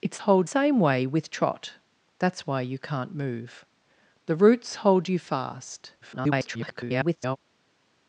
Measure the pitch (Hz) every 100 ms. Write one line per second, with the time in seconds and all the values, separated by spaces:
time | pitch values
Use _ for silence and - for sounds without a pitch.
0 | - - - 190 175 277 285 262 156 131
1 | 131 156 - - 143 - - - _ _
2 | _ _ 185 - - 135 127 131 - 139
3 | 127 151 139 117 120 - _ _ _ _
4 | _ _ - 160 208 247 - - 208 185
5 | 170 180 - 139 127 127 - - - _
6 | - - 139 139 - 117 - - 120 127
7 | 156 165 127 131 _ _ _ _ _ _